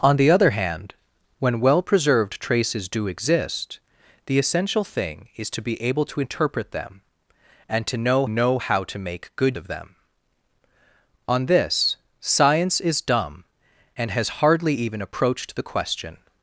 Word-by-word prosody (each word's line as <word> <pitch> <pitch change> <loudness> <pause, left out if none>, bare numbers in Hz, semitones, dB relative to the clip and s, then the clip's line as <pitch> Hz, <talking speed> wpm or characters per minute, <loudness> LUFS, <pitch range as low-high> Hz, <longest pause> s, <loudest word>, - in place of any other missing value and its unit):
On 140 +1 +6
the~ 140 +3 +6
other 185 0 +7
hand 90 - -4 0.4
when 125 -3 0
well 135 +8 +5
preserved 145 - +2
traces 115 -5 -1
do 110 0 -3
exist, 115 - -2 0.5
the 135 0 +2
essential 180 - +1
thing 100 - -7
is 110 -1 -7
to - - -5
be 115 0 -5
able 130 +6 0
to 145 - -5
interpret 135 -3 -2
them 95 0 -9 0.7
and 110 0 -1
to 125 - -1
know 125 +4 +2
know 120 +4 +1
how 95 -6 0
to 100 - -9
make 90 -3 -9
good 130 -1 0
of - - -11
them." - - -10 1.3
On 125 +1 +1
this 180 0 +3 0.2
science 160 +6 +4
is 165 -4 0
dumb 90 - -2 0.5
and 115 -3 -3
has 115 +2 -2
hardly 155 0 +4
even 115 -3 -4
approached 125 +6 -3
the - - -5
question. - - -4
125 Hz, 155 wpm, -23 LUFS, 110-145 Hz, 1.3 s, other